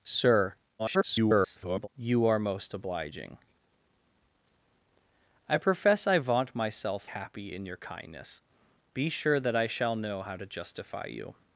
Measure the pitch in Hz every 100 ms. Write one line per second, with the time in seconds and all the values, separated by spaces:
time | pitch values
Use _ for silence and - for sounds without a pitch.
0 | - - 123 110 95 - _ - - 190
1 | - 113 110 107 95 - 90 92 104 -
2 | 117 120 113 110 104 98 - 98 92 85
3 | 78 76 50 - _ _ _ _ _ _
4 | _ _ _ _ _ _ _ _ _ _
5 | _ _ _ _ - 156 - 185 202 202
6 | 208 180 127 120 131 120 110 - 104 101
7 | - 104 95 110 101 92 95 90 - 90
8 | 85 78 - - _ _ _ _ _ -
9 | 156 - 156 143 127 117 113 - 117 113
10 | 107 98 98 92 95 95 85 - - 98
11 | - 57 - - _